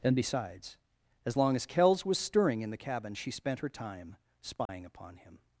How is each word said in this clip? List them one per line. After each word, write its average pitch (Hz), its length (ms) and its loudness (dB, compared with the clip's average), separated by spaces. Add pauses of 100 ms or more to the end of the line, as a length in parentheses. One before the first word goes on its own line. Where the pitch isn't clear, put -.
And, 127 120 4
besides, 110 600 -4 (480)
as 120 120 0
long 135 180 4
as 120 100 -2
Kells 180 400 6
was 190 120 2
stirring 151 440 2
in 110 100 -4
the 110 60 -6
cabin 113 360 -6
she - 160 -6
spent 131 300 -4
her 147 100 -4
time 95 460 -10 (260)
spying 95 440 -6
upon 90 320 -16
him. - 220 -20 (200)